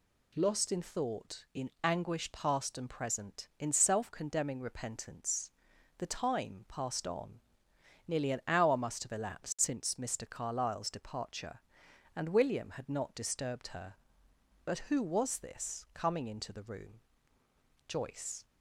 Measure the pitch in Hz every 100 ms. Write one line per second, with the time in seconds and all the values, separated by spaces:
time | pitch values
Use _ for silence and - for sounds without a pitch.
0 | _ _ _ 156 190 208 - 185 - 180
1 | 131 107 - - - 131 131 _ 165 170
2 | 175 165 - - 151 139 - - 127 -
3 | 117 - 101 - - _ 151 - - 190
4 | 233 - 151 160 143 131 123 - 117 110
5 | - 80 - - - _ _ - _ -
6 | 175 - 247 240 110 95 - - 127 -
7 | 87 85 101 107 _ _ _ _ - -
8 | - 160 139 131 - 170 165 131 120 -
9 | - 110 107 90 - - - 120 - -
10 | 120 - 113 - 117 120 123 101 104 -
11 | - 131 113 - 80 - _ - - -
12 | - - 160 202 269 151 107 - 127 143
13 | - - 113 - 127 123 - 90 92 -
14 | _ _ - _ _ _ - 175 - 294
15 | 185 185 254 - - - - - - -
16 | 170 170 117 107 - 104 104 101 101 110
17 | _ _ _ _ _ _ _ _ - 156
18 | 117 - - - - _